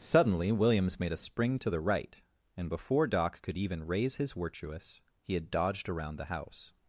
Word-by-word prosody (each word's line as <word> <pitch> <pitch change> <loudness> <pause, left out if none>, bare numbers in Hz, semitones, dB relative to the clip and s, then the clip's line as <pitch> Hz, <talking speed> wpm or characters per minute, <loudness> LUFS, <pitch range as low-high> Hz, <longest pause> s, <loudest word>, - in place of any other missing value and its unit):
Suddenly 100 - +5
Williams 105 -5 +4
made 85 -1 -1
a 80 - -2
spring 120 +8 +2
to - - -2
the 85 - -1
right, 80 - -1 0.4
and 85 -2 -5
before 130 - +2
Doc 85 - 0
could - - -6
even 90 -4 -4
raise 105 +10 +1
his 140 -1 -2
wirtuous, 80 -2 -7 0.2
he - - -5
had 85 -2 -3
dodged 95 +1 0
around 80 -3 -5
the - - -9
house. - - -4
90 Hz, 190 wpm, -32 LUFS, 85-115 Hz, 0.4 s, Suddenly